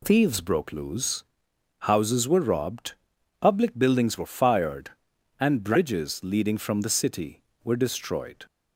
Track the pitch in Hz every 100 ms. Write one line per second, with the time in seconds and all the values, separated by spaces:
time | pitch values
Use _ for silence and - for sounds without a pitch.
0 | - 220 208 104 85 80 - 76 69 95
1 | - - _ _ _ _ _ _ - 107
2 | 107 123 117 185 127 82 78 117 - -
3 | _ _ _ _ 196 202 233 117 127 123
4 | 117 - 85 - 123 107 80 69 - _
5 | _ _ _ _ 139 135 98 117 160 92
6 | 73 - 92 104 104 107 - 104 110 -
7 | 139 - 76 - _ _ - 120 123 -
8 | - 76 62 - - _ _